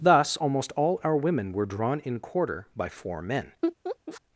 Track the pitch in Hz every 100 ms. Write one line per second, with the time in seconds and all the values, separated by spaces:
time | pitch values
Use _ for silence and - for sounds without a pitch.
0 | 170 151 147 - 147 139 - - 156 185
1 | 156 156 156 156 98 92 104 101 117 147
2 | 135 120 - 180 160 85 - - 87 -
3 | 95 85 87 131 - _ 330 - 349 -
4 | - - _